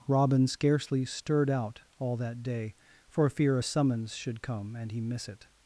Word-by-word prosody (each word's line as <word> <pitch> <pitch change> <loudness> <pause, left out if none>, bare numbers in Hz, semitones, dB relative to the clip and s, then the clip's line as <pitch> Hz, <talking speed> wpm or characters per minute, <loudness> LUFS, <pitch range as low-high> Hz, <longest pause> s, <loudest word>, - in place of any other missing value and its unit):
Robin 135 -1 +5
scarcely 140 -1 +2
stirred 145 +2 +1
out 125 -5 -2 0.2
all 125 -2 -2
that 120 0 -5
day 115 -4 -5 0.4
for 155 -3 +4
fear 135 -1 +3
a - - +2
summons 120 -5 +1
should 115 -4 -6
come 110 -3 -7
and 115 -2 -8
he 115 +1 -5
miss 120 0 -5
it. 100 - -15
125 Hz, 180 wpm, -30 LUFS, 115-135 Hz, 0.4 s, Robin